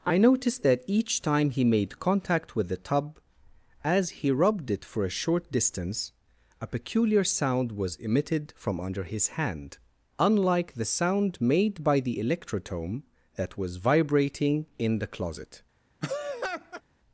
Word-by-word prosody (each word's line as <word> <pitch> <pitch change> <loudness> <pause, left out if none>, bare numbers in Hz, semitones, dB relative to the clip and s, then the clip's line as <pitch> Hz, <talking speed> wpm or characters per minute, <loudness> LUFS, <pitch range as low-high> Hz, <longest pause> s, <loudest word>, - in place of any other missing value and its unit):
I 175 0 +3
noticed 250 +3 +5
that 125 -2 +4
each 225 +3 +1
time 150 -1 +2
he 130 -1 0
made 110 -4 +2
contact 180 -3 0
with 105 -6 -1
the 95 - -3
tub, 145 +10 -2 0.6
as 175 +4 +2
he 140 -3 -1
rubbed 165 - +2
it 100 - -3
for 105 -3 -3
a - - -2
short 170 - -1
distance, 105 -5 -1 0.5
a - - -7
peculiar 215 -3 +2
sound 130 - +1
was 95 -5 -4
emitted 145 +7 -1
from 100 -6 -4
under 95 +1 -5
his 105 +4 0
hand, 80 - -5 0.4
unlike 185 -3 +3
the 115 -3 -4
sound 185 - +1
made 165 - +2
by 145 -2 +4
the 125 -3 -3
electrotome 105 - -4 0.3
that - - -6
was 90 -2 -5
vibrating 145 - +2
in 110 -2 0
the 110 -1 -5
closet. 85 -4 -9
140 Hz, 145 wpm, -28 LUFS, 105-175 Hz, 0.6 s, noticed